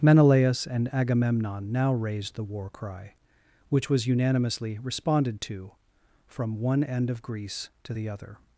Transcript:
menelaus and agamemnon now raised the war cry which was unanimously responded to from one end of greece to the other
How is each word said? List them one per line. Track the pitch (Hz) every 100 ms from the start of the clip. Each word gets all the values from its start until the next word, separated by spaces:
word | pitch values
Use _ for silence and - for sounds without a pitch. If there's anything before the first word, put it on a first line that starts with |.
menelaus | 151 156 143 135 131 123
and | - 120 120
agamemnon | 135 123 120 120 117 107 101 101
now | 123 135
raised | 123 110 107 98
the | -
war | 104 104 95
cry | - 104 92 98 _ _ _ _ _ _
which | 139 -
was | 135 117
unanimously | 123 127 131 120 - 113 107
responded | 127 - - 151 127 104
to | - 101 95 _ _ _ _ _
from | _ - 113 110
one | 123 139
end | 143 127 123
of | 117
greece | - 110 101 - - _
to | -
the | 113 107
other | 104 101 104 _